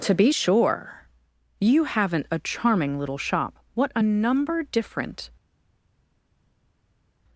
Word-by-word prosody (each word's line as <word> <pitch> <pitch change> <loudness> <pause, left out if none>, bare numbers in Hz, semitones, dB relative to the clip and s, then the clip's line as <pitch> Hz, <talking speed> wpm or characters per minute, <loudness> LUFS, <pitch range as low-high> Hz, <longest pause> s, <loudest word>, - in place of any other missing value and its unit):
"To 195 - +2
be 205 +10 +5
sure.... 230 -7 +1 0.5
You 265 +10 +4
haven't 190 - -1
a 165 - -1
charming 160 -8 0
little 140 -1 -5
shop! - - -2 0.2
What 265 +3 0
a 225 - +3
number 260 +10 +1
different 230 - -4
215 Hz, 105 wpm, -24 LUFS, 170-255 Hz, 0.5 s, be